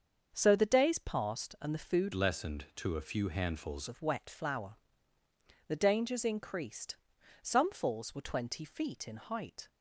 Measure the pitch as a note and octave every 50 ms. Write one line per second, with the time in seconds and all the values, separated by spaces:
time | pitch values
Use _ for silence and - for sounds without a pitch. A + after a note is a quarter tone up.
0 | _ _ _ _ _ _ - - - G#3 G3+ G3+ A3 G#3+ - C4 C4+ D#4+ D#4+ -
1 | _ - - C#3 A2 G#2 A2+ - - - - _ - D3+ D3+ D#3 - - - F3
2 | F#3+ G3+ - F#2+ G2 F#2+ F2 - - E2 D2 D2 - - _ - - G2 E2 D2+
3 | - - - G#2 G2+ F#2 D#2 F#2+ F#2 F2 D#2 D2+ - D#2+ D2 C#2+ - - - -
4 | D#3+ D#3 C#3+ - _ - - - E3 D3 C#3 B2 G2+ F#2+ G#2+ _ _ _ _ _
5 | _ _ _ _ _ _ _ _ _ _ - _ _ - D#3 D3+ - G3 G#3 A3
6 | A#3 - B3+ A#3 - A3+ G#3+ G#3+ - - - F3+ C#3+ G#2+ - - - - - _
7 | _ _ _ _ _ - - - - - - B3 D4+ F#4+ - - - C3+ A2 A2
8 | A2+ - - - - - - C3 A#2+ A#2 - - D#3 - _ - D#4+ C#4 D3 _
9 | - - A2 - - - A3 A3+ F3 - _ - - _ _ _